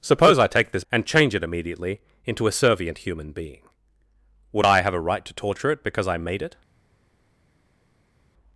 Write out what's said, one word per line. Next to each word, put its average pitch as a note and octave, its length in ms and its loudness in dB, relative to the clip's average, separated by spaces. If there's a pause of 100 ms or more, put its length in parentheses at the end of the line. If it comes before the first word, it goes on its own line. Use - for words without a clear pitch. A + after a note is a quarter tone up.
Suppose D#3+ 380 4
I G#2+ 80 4
take - 240 0
this F#2 200 -4
and A2+ 140 0
change D3+ 280 2
it F#2 100 -2
immediately E2+ 580 -6 (240)
into - 240 -2
a - 20 2
servient F#2+ 480 0
human D#2+ 320 -10
being. D#2 300 -12 (920)
Would G#2 160 2
I G2 160 6
have F#2+ 120 0
a F2+ 60 -2
right F2 240 -4
to - 100 -18
torture G#2 360 -4
it D3+ 140 -4
because G2+ 240 -4
I F2 100 -2
made F2 240 -6
it? E3 140 -12 (2000)